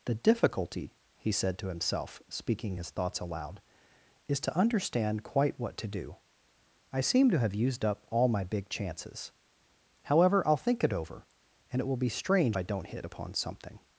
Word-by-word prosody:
"The 120 Hz, -, 0 dB
difficulty," 115 Hz, -, +2 dB, 0.2 s
he 110 Hz, -, -2 dB
said 95 Hz, -2 st, 0 dB
to 100 Hz, -, -5 dB
himself, 85 Hz, -2 st, -3 dB
speaking 95 Hz, -4 st, -3 dB
his 85 Hz, -4 st, -7 dB
thoughts 90 Hz, +5 st, -3 dB
aloud, 85 Hz, -3 st, -7 dB, 0.7 s
"is 140 Hz, -1 st, +1 dB
to 165 Hz, -, -2 dB
understand 125 Hz, -, +2 dB
quite 140 Hz, 0 st, +1 dB
what 120 Hz, -, -5 dB
to 110 Hz, -, -5 dB
do. 100 Hz, -3 st, -7 dB, 0.7 s
I 130 Hz, 0 st, -1 dB
seem 255 Hz, -, +6 dB
to 165 Hz, -, +4 dB
have 110 Hz, -6 st, +1 dB
used 120 Hz, +3 st, 0 dB
up 105 Hz, 0 st, -1 dB
all 120 Hz, +2 st, +4 dB
my 100 Hz, -4 st, 0 dB
big 100 Hz, +1 st, -4 dB
chances. 90 Hz, -6 st, -6 dB, 0.7 s
However, 180 Hz, +6 st, +5 dB
I'll 155 Hz, -, +7 dB
think 245 Hz, +8 st, 0 dB
it -, -, +4 dB
over, 80 Hz, -1 st, -6 dB, 0.4 s
and 130 Hz, +1 st, 0 dB
it -, -, -4 dB
will 135 Hz, -2 st, 0 dB
be 125 Hz, -1 st, +1 dB
strange 170 Hz, -, +2 dB
I 95 Hz, -, 0 dB
don't 95 Hz, 0 st, -4 dB
hit -, -, -9 dB
upon -, -, -9 dB
something. -, -, -4 dB
115 Hz, 180 wpm, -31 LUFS, 95-145 Hz, 0.7 s, I'll